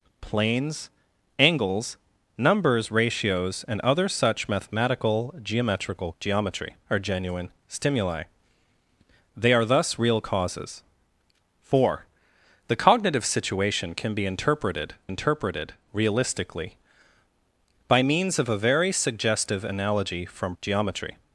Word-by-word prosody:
Planes, 120 +8 -1 0.5
angles, 130 - +4 0.4
numbers, 135 - +3
ratios, 105 -5 0
and 110 -4 -4
other 140 +10 +3
such 115 - +1
mathematical 110 +2 -1
geometrical 100 -5 -2
geometry 100 -2 -3
are 105 - +1
genuine 90 -2 -5 0.2
stimuli. 95 - -2 1.1
They 120 +3 +4
are 115 -2 +6
thus 130 +8 +2
real 115 -1 +3
causes. 95 -4 -4 0.8
Four. - - +2 0.6
The - - +1
cognitive - - +5
situation 95 -3 0
can 110 +3 -4
be 105 -2 -2
interpreted 150 +11 -2
interpreted 150 +11 -3 0.2
realistically 110 +4 -2 1.1
by 125 +1 +6
means 170 +7 +1
of 120 - +1
a 105 - 0
very 150 - +3
suggestive 110 - 0
analogy 100 -3 -2
from 90 -2 -7
geometry. 100 -2 -3
110 Hz, 100 wpm, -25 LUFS, 100-125 Hz, 1.1 s, are